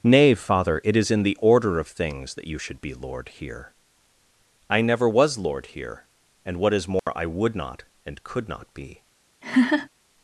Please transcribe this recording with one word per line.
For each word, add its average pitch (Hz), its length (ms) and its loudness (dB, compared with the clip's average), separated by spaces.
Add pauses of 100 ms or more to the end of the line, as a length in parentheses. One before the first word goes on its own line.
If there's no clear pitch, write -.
"Nay, 131 300 8
father, 92 500 0
it 107 120 2
is 110 160 2
in 107 100 2
the 98 180 0
order 110 380 4
of 80 100 -4
things 69 480 -8
that - 140 -14
you 76 100 -8
should - 220 -12
be 69 140 -10
lord 64 340 -12
here." 60 460 -14 (960)
"I 107 100 6
never 117 300 2
was 131 260 2
lord 73 300 -6
here, 60 400 -12 (400)
and, 90 120 -6
what 101 140 2
is 95 160 -2
more, 95 300 -2
I 82 80 -4
would 98 280 -2
not, 69 300 -10 (220)
and 73 180 -14
could 117 240 -8
not - 260 -14
be. - 280 -16 (1200)